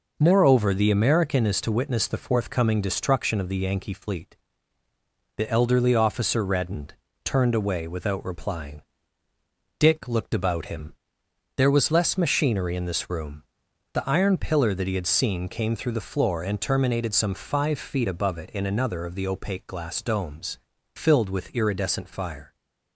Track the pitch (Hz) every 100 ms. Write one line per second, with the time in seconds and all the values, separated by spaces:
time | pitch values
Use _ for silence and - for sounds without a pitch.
0 | _ _ 156 196 156 127 104 95 104 101
1 | 113 165 160 131 110 95 - 110 143 117
2 | - 107 - 123 - - 113 107 95 -
3 | - 117 - 107 92 95 92 95 - 98
4 | - 90 - - _ _ _ _ _ _
5 | _ _ _ - 107 113 120 123 123 117
6 | 110 - 113 117 95 92 90 95 71 -
7 | _ _ - 139 123 113 101 90 82 90
8 | 101 98 92 87 - 85 73 76 _ _
9 | _ _ _ _ _ _ _ _ 156 156
10 | - 113 - 104 92 85 - 80 73 -
11 | _ _ _ _ _ - 135 143 - 160
12 | 170 - 160 - 139 101 90 90 87 82
13 | - 85 76 76 _ _ _ _ _ 139
14 | 135 147 196 190 - 151 117 92 92 92
15 | 90 - 120 90 92 - 110 113 123 113
16 | - 147 113 85 90 104 - 135 131 117
17 | 113 - 104 95 - 143 147 147 - 135
18 | 104 90 98 82 80 101 98 104 127 85
19 | 87 90 95 95 - 92 - 90 82 -
20 | - 107 82 76 87 - _ _ _ -
21 | - 143 101 95 - 120 107 95 95 -
22 | - - 90 73 73 _ _ _ _